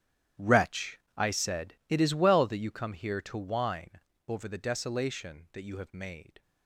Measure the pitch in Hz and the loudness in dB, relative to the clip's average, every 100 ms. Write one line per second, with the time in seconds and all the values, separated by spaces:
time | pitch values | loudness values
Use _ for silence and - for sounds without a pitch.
0 | _ _ _ - 101 117 78 - - - | _ _ _ -6 6 8 6 -4 -10 -14
1 | _ - 107 101 - 87 82 - _ 156 | _ -2 -2 0 -2 -4 -6 -14 _ 2
2 | 156 151 185 185 120 104 107 - 113 95 | 2 4 6 6 4 0 -4 -4 -8 -6
3 | 110 101 - 110 95 113 120 87 - 101 | -4 -4 -4 -8 -4 -2 -2 -4 -10 -20
4 | _ _ - 113 113 98 120 123 127 120 | _ _ -8 -8 -6 -6 -4 -4 -2 -2
5 | 131 - 90 78 82 98 98 98 92 92 | -2 -6 -12 -16 -16 -14 -10 -8 -10 -10
6 | 95 82 - - _ _ | -10 -12 -18 -20 _ _